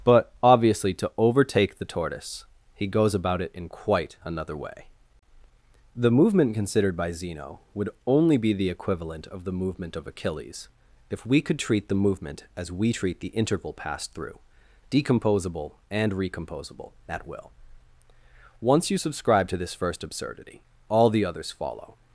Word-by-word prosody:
But 120 -1 +7
obviously, 115 -6 +6
to - - -4
overtake 115 -4 +4
the - - -8
tortoise, - - -6 0.3
he 100 - -4
goes 110 +1 +3
about 90 -2 -1
it 90 - -6
in 85 -2 -12
quite - - -2
another 80 -2 -7
way. 70 - -13 1.1
The 120 0 +3
movement 150 - +5
considered 100 -3 0
by 85 -1 -2
Zeno 85 -5 -11
would 105 0 -4 0.2
only 150 +3 +6
be 110 -2 +2
the 95 -2 -1
equivalent 85 -3 -6
of 95 -2 -14
the 95 - -6
movement 90 -2 -6
of - - -9
Achilles - - -8 0.4
if - - -9
we 135 +6 +5
could 170 -3 -2
treat 105 -6 0
the 100 - 0
movement 95 -7 -1
as 90 0 -9
we 110 +6 0
treat 95 -6 -3
the 95 - -7
interval 110 +2 -2
passed - - -8
through, - - -11 0.5
decomposable 105 - +1 0.2
and 105 0 0
recomposable 95 -4 -8 0.2
at - - -8
will. 65 - -14 1.1
Once 140 - +4
you 190 - +1
subscribe 145 - +2
to 95 - -3
this 90 -1 -6
first - - -4
absurdity, - - -11 0.2
all 115 +2 +6
the 110 -2 +2
others - - -6
follow. - - -9
100 Hz, 155 wpm, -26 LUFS, 90-115 Hz, 1.1 s, But